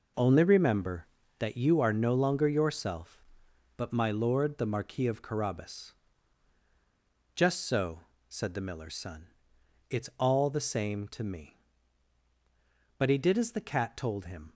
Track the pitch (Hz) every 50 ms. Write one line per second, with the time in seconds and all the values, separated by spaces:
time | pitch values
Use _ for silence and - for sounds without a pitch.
0 | _ _ _ - 123 127 135 147 170 180 202 196 175 131 107 101 90 92 90 85
1 | - _ _ _ _ _ _ _ 113 107 - 123 120 151 170 160 123 110 107 110
2 | 113 120 123 127 135 135 143 139 151 147 147 151 156 151 - - - 101 87 80
3 | 80 - - - - - - - - _ _ _ _ _ _ - 120 - - 117
4 | 113 110 104 107 117 120 127 135 143 151 147 - 120 107 107 104 101 - - -
5 | 127 120 110 - - - 110 107 107 101 90 80 - - - - - - _ _
6 | _ _ _ _ _ _ _ _ _ _ _ _ _ _ _ _ _ _ _ _
7 | _ _ _ _ _ _ _ - 175 180 - - - - 131 107 92 85 82 82
8 | - _ _ _ _ _ - - 117 95 90 98 95 95 87 80 80 80 - -
9 | - 98 80 78 85 - _ _ _ _ _ _ _ _ _ _ _ _ - 120
10 | - - _ - 131 127 131 135 143 143 139 151 - - - 117 104 104 104 101
11 | 104 107 - - 113 101 92 82 73 - _ _ _ _ _ _ _ _ _ _
12 | _ _ _ _ _ _ _ _ _ _ _ _ _ _ _ _ _ _ _ _
13 | 139 131 139 139 131 175 190 233 233 - - - - - - 135 117 - - -
14 | - 120 104 101 87 85 90 82 78 80 _